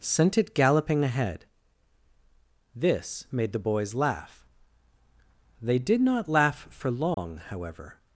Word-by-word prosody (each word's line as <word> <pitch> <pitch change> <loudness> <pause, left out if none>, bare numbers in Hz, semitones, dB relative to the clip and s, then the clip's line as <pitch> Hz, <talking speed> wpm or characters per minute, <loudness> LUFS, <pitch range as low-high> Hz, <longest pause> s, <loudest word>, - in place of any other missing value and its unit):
sent 175 +5 +3
it 220 - +1
galloping 150 +2 +4
ahead. 125 - -2 1.3
This - - -1
made 115 -5 -2
the 115 - -2
boys 105 -1 -2
laugh. 125 - -3 1.1
They 120 +2 +1
did 220 - +2
not 255 -4 +2
laugh 150 -2 +3
for 130 - -5
long, 120 - -3
however. 85 -2 -12
130 Hz, 120 wpm, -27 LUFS, 105-155 Hz, 1.3 s, galloping